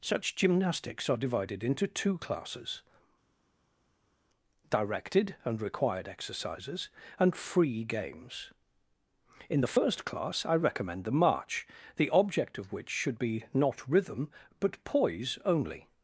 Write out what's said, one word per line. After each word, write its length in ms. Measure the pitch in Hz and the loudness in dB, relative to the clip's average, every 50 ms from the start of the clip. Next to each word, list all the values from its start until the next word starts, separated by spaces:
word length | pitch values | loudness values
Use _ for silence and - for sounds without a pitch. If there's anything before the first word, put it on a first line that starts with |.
Such 320 | - - 220 - - - - | 0 0 -2 0 0 -4 0
gymnastics 760 | - 196 180 175 185 190 180 165 - - - - - - - | 2 4 4 6 4 4 2 0 -2 -6 -8 -8 -4 0 0
are 80 | 131 | 0
divided 460 | 113 131 127 120 107 98 95 104 92 107 | 2 2 0 0 0 0 -2 -4 -2 0
into 220 | 123 139 - 202 | 0 2 2 0
two 320 | 196 - - - 202 190 | -2 -2 0 0 0 0
classes: 640 | 165 - - - 80 - - - 127 - - - - _ _ _ _ _ _ _ _ _ _ _ _ _ _ _ _ _ _ _ _ _ _ _ _ _ _ _ _ _ _ _ _ _ _ _ _ _ _ | 0 -2 -4 -4 -4 -4 -10 -12 -10 -8 -10 -10 -10 _ _ _ _ _ _ _ _ _ _ _ _ _ _ _ _ _ _ _ _ _ _ _ _ _ _ _ _ _ _ _ _ _ _ _ _ _ _
directed 680 | - 107 107 101 104 95 - - - - 214 190 - - - | 0 0 2 0 -4 -6 -6 2 2 2 2 2 -6 -6 -4
and 180 | 127 113 107 | -4 -4 -2
required 460 | 110 98 - - 139 120 92 92 90 98 | -4 -6 -2 0 0 0 0 -2 -6 -10
exercises, 840 | 95 - - - 98 - - - 82 - - 131 165 185 - - _ - - - - - | -12 -10 -10 -10 -8 -8 -6 -8 -8 -8 -10 -10 -8 -10 -10 -12 _ -20 -20 -20 0 4
and 160 | 185 185 180 | 4 4 4
free 480 | - - - - 180 170 143 113 110 113 | 2 -10 0 4 4 4 4 2 -4 -4
games. 680 | 110 113 110 90 71 64 - - 64 - - - - _ _ _ _ _ _ _ _ _ _ _ _ _ _ _ _ - - - - | -2 -4 -4 -4 -4 -8 -12 -14 -14 -14 -14 -14 -16 _ _ _ _ _ _ _ _ _ _ _ _ _ _ _ _ -20 -20 -6 0
In 140 | 170 143 | 2 2
the 140 | 127 - | 2 4
first 320 | - - 320 262 - - - | 4 4 4 4 0 -2 -6
class, 420 | - - - 90 147 185 - - | -8 -6 -4 -4 -4 -4 -4 0
I 80 | - 165 | 0 2
recommend 520 | 165 165 135 - - 101 90 87 95 90 | 4 2 2 0 0 -4 -4 -4 -6 -4
the 140 | 107 123 151 | 0 2 4
march, 460 | 175 156 95 64 - - - - - - - - - - - | 6 4 4 2 -4 -6 -8 -8 -8 -10 -20 -20 -20 -14 -2
the 140 | - 151 - | -2 0 4
object 500 | 147 180 208 202 - 160 131 - - - | 6 4 4 4 0 -2 -2 -2 -6 -10
of 120 | 98 95 | -8 -6
which 180 | 104 95 - - | -8 -8 -6 -6
should 280 | - - - 139 123 | -6 -2 -2 -2 -2
be 280 | 110 127 117 113 107 - - | 0 0 0 0 -2 -4 0
not 360 | - 131 147 135 - - - 127 | 2 2 2 2 0 -4 -4 2
rhythm, 400 | 143 196 180 156 107 104 147 - - - - - _ _ | 2 2 2 2 -6 -6 -6 -6 -8 -20 -20 -20 _ _
but 240 | - 190 - - _ | -2 -2 -2 -4 _
poise 560 | - - 285 233 120 85 90 120 - - - - | 0 2 2 2 2 0 -2 -4 -6 -6 -2 0
only. 440 | 202 175 156 107 78 73 69 - _ _ _ | 2 2 2 0 -2 -4 -10 -14 _ _ _